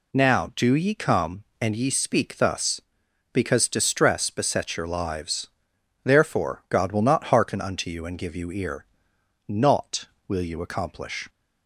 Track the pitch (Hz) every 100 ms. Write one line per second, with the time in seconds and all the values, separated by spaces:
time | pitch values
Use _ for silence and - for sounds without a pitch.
0 | _ 135 135 113 80 - 123 139 190 214
1 | - 104 80 95 - _ 113 107 135 -
2 | - 151 - - 110 - - - _ _
3 | _ _ _ 131 117 123 - 113 - -
4 | 139 85 - - - - - - 85 87
5 | 85 78 76 - - _ _ _ _ _
6 | 123 143 - 107 73 - _ 101 92 104
7 | 117 156 - 123 101 101 92 92 - 82
8 | 82 90 90 85 87 98 87 71 _ _
9 | _ _ _ _ - 104 143 117 - -
10 | - _ - 95 87 80 87 - 87 -
11 | 78 - - _ _ _